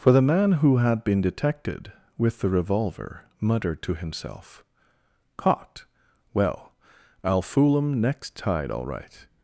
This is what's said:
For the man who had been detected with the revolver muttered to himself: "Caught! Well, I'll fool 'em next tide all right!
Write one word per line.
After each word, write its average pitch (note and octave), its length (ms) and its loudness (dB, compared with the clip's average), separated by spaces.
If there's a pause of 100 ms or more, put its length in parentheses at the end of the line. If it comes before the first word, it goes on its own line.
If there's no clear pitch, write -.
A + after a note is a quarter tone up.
For C3+ 100 6
the C3 80 6
man F3 340 2
who C#3+ 240 4
had A#2+ 260 0
been G2+ 180 2
detected - 680 -4 (260)
with A#2 220 0
the G2 100 0
revolver F#2 760 -2 (140)
muttered G#2+ 440 -2
to F2+ 120 -4
himself: D#2 680 -10 (720)
"Caught! - 480 -4 (480)
Well, - 400 -2 (500)
I'll F#2 200 0
fool C#3+ 340 2
'em C#3+ 240 0
next B2 340 -2
tide D2+ 380 -4
all A#1+ 140 -6
right! - 420 -12 (160)